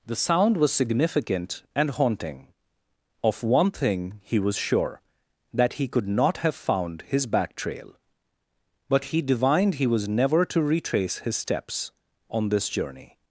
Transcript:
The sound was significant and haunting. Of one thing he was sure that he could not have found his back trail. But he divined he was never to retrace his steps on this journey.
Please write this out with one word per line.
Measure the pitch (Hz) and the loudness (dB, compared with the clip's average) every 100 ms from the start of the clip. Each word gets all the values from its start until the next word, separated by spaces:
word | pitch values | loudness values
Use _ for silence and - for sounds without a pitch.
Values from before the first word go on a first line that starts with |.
The | - | -6
sound | 117 - 170 214 196 | -4 0 4 4 4
was | 151 | 2
significant | - 120 113 160 156 117 95 90 - _ | 2 0 2 2 0 0 -4 -4 -10 _
and | 139 147 | -2 -2
haunting. | 139 131 107 80 67 67 _ _ _ _ _ _ _ | 2 0 0 -6 -8 -18 _ _ _ _ _ _ _
Of | 110 - | -2 0
one | 113 131 190 | 2 4 4
thing | - 127 92 90 104 | 0 -2 0 -4 -10
he | - 110 | -2 0
was | 98 | 0
sure | 98 - 110 76 - _ _ _ _ _ | -2 0 0 0 -6 _ _ _ _ _
that | 117 123 | 0 0
he | - 131 | 0 -2
could | 123 98 | -2 0
not | 101 143 - | 2 0 0
have | 165 | -4
found | - - 98 87 82 - | -2 -2 0 -2 -8 -4
his | 139 131 | -4 0
back | 104 87 | 0 -2
trail. | - 85 67 50 - _ _ _ _ _ _ _ _ _ | -6 -6 -8 -12 -20 _ _ _ _ _ _ _ _ _
But | 139 | 0
he | - 160 | 2 -2
divined | 135 123 131 160 202 | 0 2 4 4 2
he | 139 131 | 2 2
was | 117 101 | 2 0
never | 107 135 156 | 0 2 2
to | 180 170 | 2 0
retrace | 151 165 - 110 92 - | 0 -2 0 -2 -2 -4
his | 117 | -4
steps | - - 87 - - - _ _ _ _ | -6 -4 -4 -4 -10 -10 _ _ _ _
on | 117 107 | -4 0
this | 101 - | 0 0
journey. | 104 76 67 62 _ _ | -4 -4 -8 -20 _ _